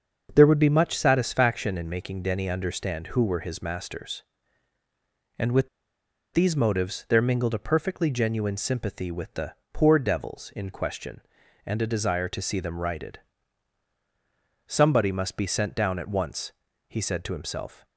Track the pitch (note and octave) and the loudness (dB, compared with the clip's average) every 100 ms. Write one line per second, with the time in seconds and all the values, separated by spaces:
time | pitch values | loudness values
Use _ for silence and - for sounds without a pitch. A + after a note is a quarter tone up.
0 | _ _ - - D3 D3+ D3 D3+ E3+ - | _ _ 0 8 8 8 4 4 2 2
1 | C#3+ C3 A#2 - A#2+ - G#2+ F#2 E2 F2+ | 2 2 0 2 2 2 -4 -4 -4 -6
2 | - F#2+ F#2 F#2 F#2+ F#2 F2+ - G2 D#2+ | -6 -4 -2 -2 -2 -2 -4 -4 -6 -6
3 | F2 B2+ A2 F2 F2 D#2+ E2+ F2 - - | -2 0 2 0 -4 -6 -6 -6 -8 -12
4 | - - _ _ _ _ _ _ _ _ | -10 -14 _ _ _ _ _ _ _ _
5 | _ _ _ - A#2+ B2+ - _ _ _ | _ _ _ -6 0 0 0 _ _ _
6 | _ _ _ - F3+ D3+ A2+ F#2+ F#2 - | _ _ _ 2 2 2 2 2 0 -4
7 | - A#2 B2 B2 A#2+ A2 - D#3+ - - | 2 2 4 0 0 -2 0 0 0 -2
8 | D#3+ A#2+ A2+ A2+ G#2 G2 - B2+ G#2 - | -2 0 0 0 -2 -4 -2 -2 -4 -4
9 | F2+ E2+ E2 - D#2 - _ - D3+ D#3 | -6 -4 -6 -6 -8 -10 _ 2 4 6
10 | A2+ E2 - - - - G2 - D#2+ - | 2 -2 -4 -12 -12 -8 -8 -4 -6 -6
11 | - A1 _ _ _ _ - G#2+ A2+ A2+ | -12 -14 _ _ _ _ -6 -4 -2 -2
12 | G2+ F2+ F2+ - - G2 E2+ E2+ F2 E2 | 0 -2 -2 -6 -4 -4 -4 -4 -4 -6
13 | G1+ - _ _ _ _ _ _ _ _ | -10 -14 _ _ _ _ _ _ _ _
14 | _ _ _ _ _ _ _ - D3+ C3 | _ _ _ _ _ _ _ 4 4 6
15 | G2+ F#2+ F#2+ - G2 - G#2 - G2+ F#2 | 2 0 -4 -4 -4 -2 -2 -2 -2 -2
16 | E2+ G2 D#2+ - - _ _ _ _ A2+ | -2 -2 -2 -8 -14 _ _ _ _ -8
17 | - F2 - F2 - D#2 - - _ | -4 -6 -4 -8 -6 -10 -10 -16 _